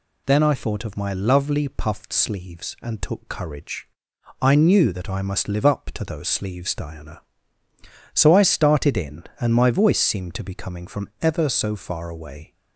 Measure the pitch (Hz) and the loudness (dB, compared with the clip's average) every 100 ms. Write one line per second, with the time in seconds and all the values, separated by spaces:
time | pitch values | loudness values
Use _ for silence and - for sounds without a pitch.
0 | _ _ - 143 151 139 113 107 107 104 | _ _ 2 4 4 2 -2 -4 -4 -4
1 | 101 95 104 139 139 147 143 - 113 104 | -2 0 2 2 2 -2 -2 0 0 -2
2 | - - - 101 90 85 - - 117 110 | -4 -4 -2 -4 -8 -12 -12 -8 -8 -6
3 | - 117 _ - 85 73 - - - _ | -6 -8 _ -8 -8 -8 -10 -12 -12 _
4 | _ _ - - 131 147 160 202 123 90 | _ _ -20 0 4 6 6 6 4 0
5 | - 95 98 98 - 104 131 139 - - | -4 -2 -2 -2 -2 2 2 2 -4 -6
6 | 87 76 73 - 98 90 87 - 76 76 | -6 -6 -6 -6 -6 -6 -8 -6 -8 -10
7 | 78 76 _ _ _ _ _ _ - - | -14 -18 _ _ _ _ _ _ -20 -20
8 | - - 151 185 202 - 147 147 147 110 | -8 2 6 6 4 2 2 4 2 0
9 | 76 76 - - 120 117 123 135 214 117 | -6 -10 -16 -4 2 4 4 4 2 2
10 | - 98 90 - 95 92 - 90 87 101 | -2 -2 -6 -6 -8 -8 -8 -8 -8 -8
11 | 101 _ 160 160 151 - 107 107 - 85 | -8 _ -2 0 -2 0 -4 -6 -6 -6
12 | 85 82 78 71 78 _ _ | -6 -8 -10 -12 -16 _ _